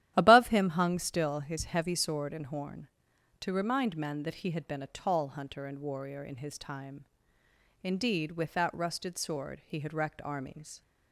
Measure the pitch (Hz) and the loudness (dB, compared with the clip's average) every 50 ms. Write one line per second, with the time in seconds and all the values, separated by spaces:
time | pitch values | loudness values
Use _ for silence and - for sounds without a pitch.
0 | _ _ _ 196 175 214 226 247 240 - 233 208 196 185 156 175 180 175 180 175 | _ _ _ 6 10 12 12 12 10 8 4 4 4 4 4 2 2 2 2 -2
1 | - - - 175 160 147 143 147 143 143 165 156 - - - 175 160 175 175 165 | -4 -2 0 0 0 0 0 -4 -4 -6 -6 -6 -6 0 0 0 0 0 -2 -2
2 | - - 156 147 143 143 147 156 147 127 151 147 139 - - - 147 - _ _ | -2 -2 -2 -4 -4 -4 -6 -8 -8 -6 -6 -6 -6 -6 -10 -14 -16 -18 _ _
3 | _ _ _ _ _ _ _ _ - 202 185 190 196 220 254 277 262 226 160 156 | _ _ _ _ _ _ _ _ -4 -2 0 0 0 2 2 2 0 0 0 -2
4 | 151 147 147 147 147 165 - - - 185 156 170 147 - 147 139 160 - - - | -4 -2 -4 -4 -4 -6 -6 -4 -4 -4 -4 -4 -4 -6 -8 -8 -8 -12 -14 -4
5 | - 202 180 160 147 135 - 143 139 139 - 143 139 139 139 139 143 147 139 135 | 0 2 2 2 2 -2 -6 -10 -10 -8 -8 -10 -8 -8 -8 -6 -6 -6 -6 -6
6 | 139 139 139 139 143 - 143 120 143 147 - - - - 143 135 135 135 139 143 | -6 -8 -10 -10 -10 -10 -10 -10 -10 -10 -10 -12 -10 -10 -10 -10 -10 -12 -14 -16
7 | 139 _ _ _ _ _ _ _ _ _ _ _ _ _ _ _ - 185 185 185 | -18 _ _ _ _ _ _ _ _ _ _ _ _ _ _ _ -4 -2 -2 0
8 | 247 240 208 165 156 156 175 165 160 151 - 180 175 165 - - 170 170 165 - | 2 2 2 0 0 -2 -2 -4 -4 -2 0 0 0 0 0 -2 -4 -4 -4 -6
9 | - 185 175 - - - 165 139 135 - 135 147 _ _ - 156 139 151 156 156 | -8 -8 -6 -6 -6 -4 -4 -4 -4 -8 -10 -14 _ _ -8 -6 -6 -4 -2 -2
10 | 156 151 - - - 139 143 139 131 135 - 151 151 - - - _ _ _ _ | -2 -2 -4 -10 -8 -6 -6 -6 -8 -10 -12 -16 -16 -16 -18 -18 _ _ _ _
11 | _ _ | _ _